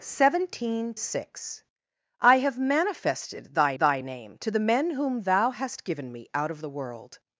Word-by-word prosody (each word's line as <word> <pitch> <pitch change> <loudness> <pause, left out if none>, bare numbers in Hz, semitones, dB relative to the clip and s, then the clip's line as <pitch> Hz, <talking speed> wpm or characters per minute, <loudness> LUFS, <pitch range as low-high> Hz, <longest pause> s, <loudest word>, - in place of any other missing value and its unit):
Seventeen 240 -7 +1
six. 220 - -6 0.6
I 255 +2 +8
have 270 -1 -1
manifested 300 +9 -1
thy 145 -4 +3
thy 145 -2 +3
name 125 -5 -12
to 220 - -4
the 215 0 0
men 265 +10 +2
whom 265 -3 -2
thou 195 +5 +3
hast 260 0 -7
given 145 -8 -6
me 120 -1 -14
out 150 +2 -1
of 155 -1 -10
the 155 -1 -8
world. 130 -5 -10
220 Hz, 160 wpm, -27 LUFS, -, 0.6 s, I